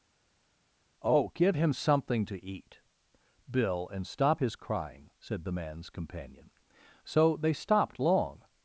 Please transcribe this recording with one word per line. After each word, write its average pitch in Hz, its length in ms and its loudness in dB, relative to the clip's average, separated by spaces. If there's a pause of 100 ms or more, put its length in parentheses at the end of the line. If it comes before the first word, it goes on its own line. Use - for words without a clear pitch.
(1000)
"Oh, 120 340 4
give 180 200 4
him 156 200 2
something 131 540 2
to 95 180 -8
eat. - 340 -10 (720)
Bill, 95 380 0
and 95 180 -6
stop 147 340 2
his 120 160 0
crying," 76 540 -6 (100)
said 92 240 -6
the 90 100 -2
man's 82 360 -6
companion. 71 600 -12 (520)
So 160 340 2
they 156 160 0
stopped - 440 0
long 127 460 0 (220)